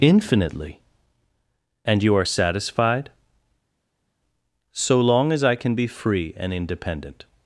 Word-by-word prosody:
"Infinitely." 105 - +3 1.0
"And 105 -2 +2
you 105 -1 +4
are 95 -1 +2
satisfied?" 115 +9 0 1.6
"So 130 -2 +2
long 125 +5 +3
as 155 -3 -1
I 120 -3 +4
can 120 0 -2
be 120 +1 -1
free 100 -9 -3
and 90 -1 -6
independent." 85 -3 -8
110 Hz, 115 wpm, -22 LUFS, 90-125 Hz, 1.6 s, you